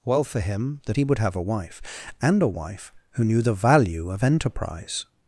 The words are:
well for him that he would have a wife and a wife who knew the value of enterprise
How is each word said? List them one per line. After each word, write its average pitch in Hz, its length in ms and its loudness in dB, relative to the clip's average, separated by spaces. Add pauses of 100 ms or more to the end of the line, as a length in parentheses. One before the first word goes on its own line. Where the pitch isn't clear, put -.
well 131 200 2
for - 160 -4
him 107 480 -4
that 110 100 -2
he 143 100 2
would 139 140 2
have 101 160 0
a 90 80 -4
wife 101 380 -6 (400)
and 190 200 4
a 143 80 4
wife 87 440 -8 (200)
who 117 120 0
knew 113 180 4
the 113 120 2
value 92 560 4
of 101 120 -2
enterprise 127 800 -2 (240)